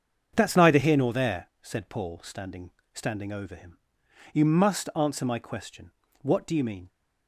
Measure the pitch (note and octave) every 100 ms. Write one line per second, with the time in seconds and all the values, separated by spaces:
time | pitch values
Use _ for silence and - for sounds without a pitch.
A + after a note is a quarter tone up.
0 | _ _ _ - G#3 F#3 E3+ C#3+ C#3+ D3
1 | B2 A#2+ B2+ F2+ - _ - A#2+ F#2+ A#2+
2 | F2+ E2+ - - F#2+ F2+ F2 _ _ -
3 | - G#2+ G2+ G#2 G2 G#2 F2+ _ _ _
4 | _ _ - D3 D3+ D#3+ G3+ F3+ - E3+
5 | D3+ C#3 B2+ A#2 - A2 - - F2 _
6 | _ _ C3 F#3 - D#3+ A#2+ F#2+ F#2 _
7 | _ _